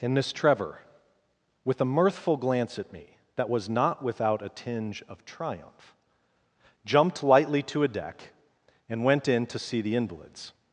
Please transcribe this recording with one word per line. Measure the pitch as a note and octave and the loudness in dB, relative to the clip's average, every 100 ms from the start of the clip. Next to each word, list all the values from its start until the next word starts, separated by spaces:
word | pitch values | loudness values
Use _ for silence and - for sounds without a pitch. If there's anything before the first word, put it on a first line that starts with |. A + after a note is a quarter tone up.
And | B2 | 0
Miss | C3+ - | 0 0
Trevor, | - D#3 A#2 E2+ - - _ _ _ _ _ _ _ | 2 4 4 -2 -10 -20 _ _ _ _ _ _ _
with | C3 C3 | -4 0
a | |
mirthful | B2+ C#3+ F#3+ - - | 0 4 2 2 -2
glance | D3 B2+ B2+ A#2 - | 0 0 0 -2 -6
at | G2 | -12
me | E2+ - _ _ | -14 -20 _ _
that | - A2+ | -6 -2
was | A#2 G2+ | -2 0
not | A2+ D3+ D#3 | 0 2 0
without | C3 - A2 G#2+ | -6 -2 0 0
a | G2+ | -4
tinge | - B2+ A#2 G#2+ G2 - | -12 -8 -6 -6 -10 -14
of | F#2+ | -20
triumph, | - - D#3+ F2+ C#2+ _ - _ _ _ _ _ _ _ _ _ | -18 -10 -8 -8 -14 _ -20 _ _ _ _ _ _ _ _ _
jumped | G2+ C#3 F3 - | 2 4 4 0
lightly | C#3+ C3 D3 C#3+ | 6 6 6 -2
to | C#3 D3+ | -2 -2
a | C#3+ | 0
deck | G2+ D#2+ - - _ _ _ _ _ - | -2 -8 -14 -20 _ _ _ _ _ -8
and | A2+ | 0
went | B2 C#3+ C#3+ | 2 2 4
in | A#2+ A#2+ | 0 0
to | - | -6
see | - A#2+ | -4 -4
the | G#2+ A#2 | 0 0
invalids. | A2 E2 - - - _ _ | -2 -8 -18 -20 -20 _ _